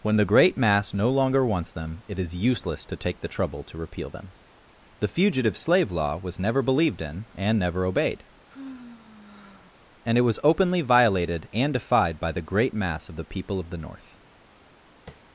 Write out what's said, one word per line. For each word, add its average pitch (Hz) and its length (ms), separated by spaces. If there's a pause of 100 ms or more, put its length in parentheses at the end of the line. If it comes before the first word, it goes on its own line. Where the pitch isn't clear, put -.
When 107 160
the 104 80
great 127 320
mass 101 380
no 104 160
longer 135 340
wants 95 260
them, 82 360
it 95 100
is 87 180
useless 92 520
to - 80
take - 260
the - 60
trouble 73 380
to - 120
repeal 80 320
them. 92 220 (680)
The 104 80
fugitive 131 480
slave 165 360
law 78 260
was 90 220
never 117 240
believed 131 400
in 80 320
and 104 240
never 90 260
obeyed, 101 380 (1800)
and 117 140
it 123 80
was 113 160
openly 175 400
violated 98 720
and 135 180
defied 104 460
by 82 140
the 80 180
great 107 240
mass 90 360
of 80 60
the 80 140
people 95 300
of 85 100
the 85 80
North. - 400 (1160)